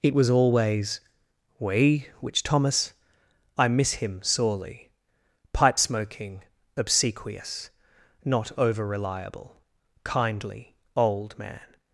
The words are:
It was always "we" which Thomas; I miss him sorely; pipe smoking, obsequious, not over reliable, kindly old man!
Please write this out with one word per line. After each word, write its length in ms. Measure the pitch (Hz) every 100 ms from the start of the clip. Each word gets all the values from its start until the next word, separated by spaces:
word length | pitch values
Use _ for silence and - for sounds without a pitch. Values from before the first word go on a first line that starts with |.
It 120 | 147
was 180 | 139 123
always 680 | 123 127 120 110 107 101 - _ _ _ _ _ _
"we" 480 | 104 101 143 151 131 -
which 220 | 113 -
Thomas; 500 | - 147 139 - - _ _ _ _ _ _ -
I 100 | 123
miss 280 | 123 135
him 280 | - 107 92
sorely; 680 | - - 113 101 - 60 _ _ _ _ _ _ _
pipe 280 | - 135 -
smoking, 640 | - 117 107 - 104 98 - _ _ -
obsequious, 920 | 107 - 127 107 110 95 - - - _ _ _ _ _
not 280 | 139 127 107 -
over 280 | 120 110 101
reliable, 680 | 101 98 95 95 - - _ _ _ _ _
kindly 720 | - 135 117 104 104 104 - _ _ -
old 420 | 113 101 107 -
man! 380 | 104 - - _ _